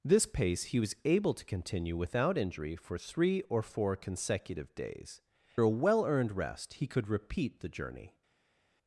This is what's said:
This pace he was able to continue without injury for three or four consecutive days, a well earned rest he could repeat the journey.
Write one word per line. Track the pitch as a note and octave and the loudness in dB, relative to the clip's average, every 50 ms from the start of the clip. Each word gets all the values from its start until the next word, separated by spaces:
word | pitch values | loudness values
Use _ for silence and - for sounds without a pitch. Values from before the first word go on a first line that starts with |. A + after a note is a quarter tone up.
| - | 6
This | C#3+ F#3 G#3+ - | 6 6 6 4
pace | - - - A2 F2 F2 - - | 2 0 0 2 2 0 0 -4
he | - - A#2+ | -2 0 0
was | A2 G#2 - _ _ | 0 0 -4 _ _
able | D3+ E3 G#3 G#3 F3 A#2+ | 2 2 4 2 0 -2
to | - - | -2 -6
continue | - G#2 F#2 E2+ - - F2+ E2+ E2+ E2+ | -6 -6 -6 -4 -4 -4 -2 -2 -2 -2
without | E2+ F2 - - A#2+ C3 E3+ G3 | -2 -2 -2 0 0 0 2 0
injury | D#3 G#2 F2+ - - D2+ D#2 E2 | 0 -2 -2 -4 -6 -6 -6 -6
for | - - - F2 | -8 -8 -8 -8
three | F2 - - - D#3+ E3+ F#3 F#3+ F#3 - _ | -8 -8 -8 -2 0 2 2 2 0 -2 _
or | A#2+ A2+ | -2 -2
four | G#2+ - - A2+ G#2+ G2 F#2+ | -2 -2 -2 0 2 2 0
consecutive | - - G#2 F#2 - - - G#2+ F#2+ - - F2+ D#2+ C#2 - _ | -2 -4 -6 -6 -4 -2 -2 -2 -2 -2 -6 -6 -6 -8 -8 _
days, | - C2 G1+ G1+ - - - - - _ _ _ _ _ _ _ - | -6 -6 -6 -8 -10 -14 -16 -18 -20 _ _ _ _ _ _ _ 4
a | A2+ A2 | 4 4
well | A2 A#2 D3 G3 A3 A3+ G3+ | 4 4 4 4 4 4 4
earned | B2 D3+ C3+ B2 G#2+ | 4 2 2 2 2
rest | G2 F#2 D#2+ A#1+ A1+ - - - - | 0 -2 -2 -2 -4 -8 -14 -14 -6
he | - D3 - | -6 -6 0
could | - C3 G#2+ | 0 -2 0
repeat | G#2 G#2+ G2+ - - - G3+ D3+ A2+ - _ | 2 -2 -2 -2 -4 -2 -2 -2 -2 -4 _
the | - E2 | -10 -10
journey. | - - C#2+ B1 B1 A#1+ G#1+ G#1+ _ _ _ _ _ _ _ _ _ _ _ _ _ _ _ | -6 -6 -8 -8 -8 -12 -14 -16 _ _ _ _ _ _ _ _ _ _ _ _ _ _ _